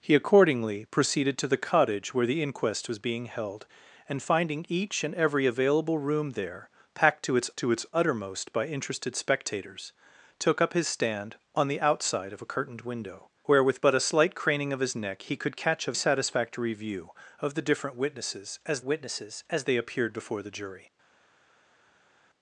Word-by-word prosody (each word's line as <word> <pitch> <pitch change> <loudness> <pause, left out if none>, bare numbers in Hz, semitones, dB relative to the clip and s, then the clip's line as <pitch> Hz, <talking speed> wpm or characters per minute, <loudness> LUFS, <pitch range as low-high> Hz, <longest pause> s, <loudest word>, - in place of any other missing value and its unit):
He 155 - +6
accordingly 125 - +6
proceeded 140 -1 +2
to - - -1
the - - +1
cottage 100 - +2
where 125 -2 +2
the 125 +7 0
inquest 140 -4 -2
was 120 - -4
being 120 +3 -4
held, 105 -3 -8 0.4
and 135 -3 -4
finding 165 +1 +1
each 185 +2 -1
and 150 +1 -3
every 145 -4 +2
available 145 +6 +2
room 150 -1 -1
there - - -7 0.3
packed 150 -1 +5
to 135 - -1
its 125 - +1
to 125 - -1
its 115 - 0
uttermost 115 - -1
by 110 - 0
interested 140 -3 -5
spectators, - - -3 0.5
took 160 0 +2
up 170 +1 +3
his 170 -3 +2
stand 110 -1 -2 0.2
on 150 -2 +2
the 145 +3 -2
outside 150 - +1
of 105 - -13
a - - -11
curtained 125 -4 -5
window, 120 -4 -10
where 140 -2 +7
with 130 -1 +2
but 140 -2 +6
a 130 - +4
slight 155 +5 +4
craning 145 -2 0
of 135 - -3
his 130 -2 -1
neck 100 -3 -6
he 145 - -4
could 150 - -4
catch 160 0 0
a - - -2
satisfactory 120 -5 0
view 100 -6 -8 0.3
of 145 -1 -3
the 160 - -2
different 145 -3 -1
witnesses 120 -6 -5
as 150 -6 -2
witnesses 130 -6 -5
as 160 -6 -1
they 125 - +2
appeared 115 -1 -2
before 110 -2 -7
the 105 - -12
jury. 95 -1 -11
135 Hz, 180 wpm, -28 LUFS, 115-150 Hz, 0.5 s, where